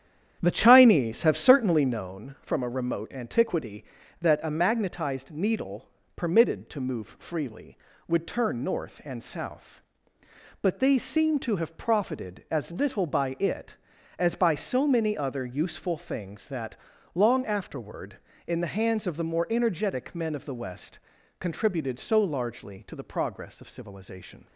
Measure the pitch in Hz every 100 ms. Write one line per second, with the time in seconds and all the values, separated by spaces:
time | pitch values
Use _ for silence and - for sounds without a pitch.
0 | _ _ _ _ 170 - 226 254 254 170
1 | 113 113 165 147 - 269 220 160 135 117
2 | 92 95 120 135 - 139 123 127 123 110
3 | 110 135 120 - 226 165 110 104 - -
4 | - _ 165 151 156 156 180 233 196 -
5 | 151 135 - 151 208 220 98 104 - _
6 | _ - 170 190 214 101 - 143 127 120
7 | 104 - - 170 135 98 82 - _ _
8 | - 165 170 - 220 120 151 139 80 -
9 | 151 120 - 170 123 76 - - _ _
10 | _ _ _ - - - 190 185 269 269
11 | - 311 311 311 - 180 160 - - 220
12 | - 160 92 87 _ 156 - 170 285 -
13 | 165 147 135 131 190 - - - _ _
14 | - - 175 175 175 151 - 247 285 247
15 | 214 208 139 131 123 127 180 - 180 156
16 | - 127 98 104 - 131 113 - - _
17 | _ 170 214 254 247 208 - 131 101 85
18 | 98 - _ - - 170 170 160 226 220
19 | 190 156 165 165 170 233 233 165 208 180
20 | - 170 160 147 143 123 101 90 - -
21 | _ _ _ _ 175 - 214 175 135 123
22 | - 220 196 143 120 - 107 98 - 143
23 | - 175 139 98 92 - - - 107 98
24 | 95 92 - - _